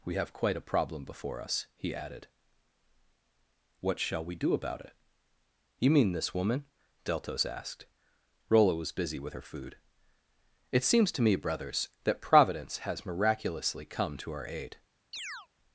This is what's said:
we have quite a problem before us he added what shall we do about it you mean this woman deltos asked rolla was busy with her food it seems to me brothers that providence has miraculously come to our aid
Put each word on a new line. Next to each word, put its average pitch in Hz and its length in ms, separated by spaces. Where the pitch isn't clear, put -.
we 87 120
have 92 180
quite 98 240
a 80 40
problem 78 440
before 65 360
us - 340
he - 180
added 62 340
what 92 180
shall 82 260
we 87 100
do 156 180
about 64 280
it - 120
you 131 140
mean 131 200
this 85 220
woman 110 320
deltos 80 400
asked - 420
rolla 107 260
was 82 180
busy 78 260
with 69 160
her 71 100
food - 360
it 127 120
seems 226 280
to - 100
me 107 140
brothers 76 520
that - 160
providence 92 600
has - 260
miraculously 90 800
come 78 320
to 80 140
our 71 140
aid 78 320